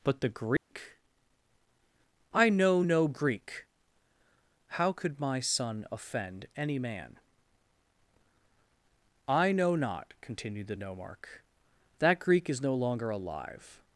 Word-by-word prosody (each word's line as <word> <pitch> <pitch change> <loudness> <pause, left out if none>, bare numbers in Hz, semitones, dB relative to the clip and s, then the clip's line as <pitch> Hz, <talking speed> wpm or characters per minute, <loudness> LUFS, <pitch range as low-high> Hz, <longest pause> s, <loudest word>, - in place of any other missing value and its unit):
But 135 -1 0
the 130 - +1
Greek? 115 +7 -3 1.5
I 230 +1 +8
know 190 -3 +5
no 165 -3 +4
Greek. 135 -6 -3 1.1
How 175 +3 +2
could 170 -7 -5
my 135 -2 -2
son 115 -5 0
offend 95 -3 -8
any 150 -1 -3
man?" 110 - -8 2.1
"I 165 +8 +4
know 180 -2 +3
not," 140 -7 -4
continued 105 -2 -9
the 105 - -6
nomarch. 95 -2 -13 0.6
"That 170 +3 +5
Greek 180 -1 +3
is 140 -4 -2
no 135 -2 0
longer 125 -2 -2
alive. 95 -5 -9
135 Hz, 110 wpm, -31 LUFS, 110-170 Hz, 2.1 s, I